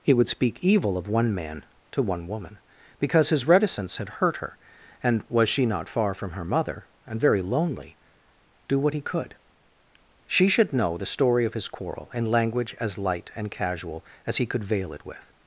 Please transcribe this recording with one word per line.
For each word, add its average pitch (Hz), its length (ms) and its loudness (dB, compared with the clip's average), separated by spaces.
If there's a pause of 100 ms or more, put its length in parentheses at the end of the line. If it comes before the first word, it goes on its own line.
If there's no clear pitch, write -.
He 143 100 6
would 120 160 6
speak - 320 0
evil 143 360 2
of 90 100 -4
one 113 260 2
man 78 300 -6 (280)
to - 100 -2
one 87 260 -2
woman, 98 320 -10 (400)
because 151 300 4
his 135 180 2
reticence 170 500 4
had 101 200 -8
hurt 175 200 0
her - 220 -12 (440)
and 117 280 2
was 113 180 4
she 131 180 2
not 90 220 -2
far 107 260 0
from 95 180 -6
her 85 120 -8
mother, 110 420 -2 (220)
and 113 140 -4
very 120 200 4
lonely, 110 560 -2 (720)
do 139 100 2
what 143 160 2
he 147 80 -4
could? - 320 -6 (920)
She - 220 2
should 196 240 2
know 92 240 0
the - 100 -6
story 123 400 2
of 107 80 -4
his 107 140 -4
quarrel - 460 -8
in 117 120 0
language 117 540 0
as 104 180 -4
light 92 380 -2
and 107 160 -6
casual 85 520 -4 (220)
as 113 120 0
he 123 100 0
could 110 160 -4
veil 95 280 -2
it - 140 -12
with. - 260 -16 (160)